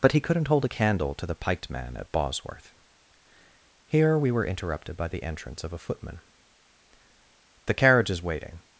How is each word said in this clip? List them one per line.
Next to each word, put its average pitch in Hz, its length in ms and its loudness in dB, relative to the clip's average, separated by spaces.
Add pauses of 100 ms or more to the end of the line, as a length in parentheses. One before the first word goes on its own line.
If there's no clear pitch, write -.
But 131 120 6
he 147 60 4
couldn't 165 280 0
hold 143 180 4
a 135 40 -2
candle 101 480 0
to - 120 -8
the 85 80 -4
piked - 340 -4
man 64 280 -8
at - 160 -10
Bosworth." - 600 -4 (1120)
Here 156 320 4
we 143 120 4
were 117 140 2
interrupted 87 520 -4
by 85 120 -4
the - 140 -6
entrance 76 420 -8
of 82 80 -6
a 87 60 -10
footman. - 420 -8 (1300)
"The - 180 -6
carriage 123 380 6
is 87 120 -2
waiting 82 380 -8 (200)